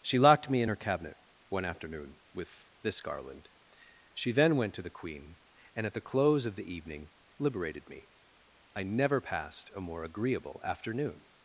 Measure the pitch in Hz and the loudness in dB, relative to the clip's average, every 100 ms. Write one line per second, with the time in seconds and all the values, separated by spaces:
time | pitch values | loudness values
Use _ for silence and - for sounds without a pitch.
0 | - 127 139 147 - 127 113 104 107 90 | 2 8 10 8 6 2 2 0 -2 -2
1 | 80 - - _ _ 95 92 85 80 80 | -4 -14 -20 _ _ -2 -2 -6 -10 -10
2 | 71 71 _ 90 85 - - _ 110 - | -12 -18 _ -10 -10 -14 -20 _ -6 -4
3 | - 71 65 69 - - _ - - - | -6 -8 -10 -16 -20 -20 _ -20 -20 -20
4 | - - 123 117 160 147 107 - 87 - | -18 -4 0 6 6 6 2 -4 -10 -10
5 | 85 73 71 82 _ - - - 110 110 | -10 -10 -14 -20 _ -20 -10 -6 -4 -4
6 | - 135 147 147 117 101 101 87 78 76 | -2 4 4 4 0 -6 -10 -10 -8 -12
7 | 76 _ _ - 143 110 80 76 - 67 | -12 _ _ -4 -2 -2 -4 -6 -14 -18
8 | - _ _ _ _ _ - - 95 113 | -20 _ _ _ _ _ -12 -8 -2 2
9 | 139 139 - 87 76 - - 101 87 82 | 2 2 0 -6 -6 -10 -10 -10 -8 -6
10 | 80 90 123 101 69 - - 87 - 117 | -8 -4 -2 -2 -6 -8 -6 -6 -6 -4
11 | 143 - - _ | -6 -8 -20 _